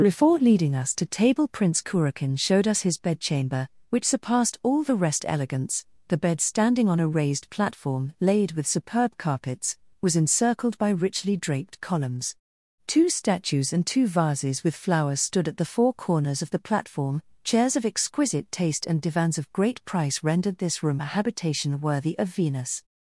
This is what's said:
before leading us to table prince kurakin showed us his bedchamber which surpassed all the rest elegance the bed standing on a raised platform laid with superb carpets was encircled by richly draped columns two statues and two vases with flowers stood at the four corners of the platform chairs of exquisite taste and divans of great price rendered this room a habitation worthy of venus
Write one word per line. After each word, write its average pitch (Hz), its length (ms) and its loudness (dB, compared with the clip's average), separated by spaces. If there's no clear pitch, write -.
before 294 380 4
leading 196 340 4
us 131 220 -2
to 180 100 -2
table 262 420 2
prince 170 320 0
kurakin 143 560 0
showed 196 320 2
us 214 140 0
his 175 160 0
bedchamber 135 680 -2
which 240 160 0
surpassed 240 560 0
all 277 200 2
the 269 140 0
rest 170 320 0
elegance 139 560 -4
the 180 80 2
bed 165 240 0
standing 233 480 2
on 170 120 2
a 165 80 2
raised 147 420 0
platform 139 680 -4
laid 190 340 2
with 156 140 -4
superb 233 520 -2
carpets - 580 -4
was 175 160 0
encircled 233 600 2
by 208 100 0
richly 196 480 0
draped 151 460 -4
columns 131 520 -4
two 339 240 4
statues 165 640 0
and 170 120 2
two 262 220 2
vases 151 560 0
with - 180 -2
flowers 151 380 0
stood 160 300 -2
at - 80 -12
the 165 100 0
four 247 240 2
corners 147 500 0
of 160 80 -8
the - 140 -4
platform 147 580 -2
chairs 240 320 2
of 233 80 0
exquisite - 680 -2
taste 165 360 -2
and 160 160 0
divans 165 360 0
of 147 140 -8
great 214 320 -2
price 151 400 -2
rendered 180 360 0
this 175 220 -4
room 147 200 0
a 143 100 -8
habitation 156 680 -2
worthy 151 360 -2
of 190 120 -2
venus 139 540 -4